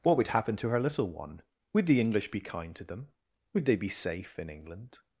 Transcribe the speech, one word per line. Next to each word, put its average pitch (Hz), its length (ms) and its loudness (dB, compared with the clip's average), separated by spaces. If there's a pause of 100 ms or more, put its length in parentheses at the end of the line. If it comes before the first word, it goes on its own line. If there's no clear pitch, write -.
What 165 140 6
would 120 120 2
happen 113 280 0
to 113 120 -2
her 120 100 2
little 127 300 0
one? 78 320 -12 (320)
Would 208 120 2
the 139 160 6
English 110 300 2
be 104 80 -6
kind 82 360 -8
to - 80 -8
them? 104 260 -12 (440)
Would 170 120 -2
they 127 100 4
be 98 140 -4
safe 90 500 0
in 82 100 -8
England? 80 500 -14 (200)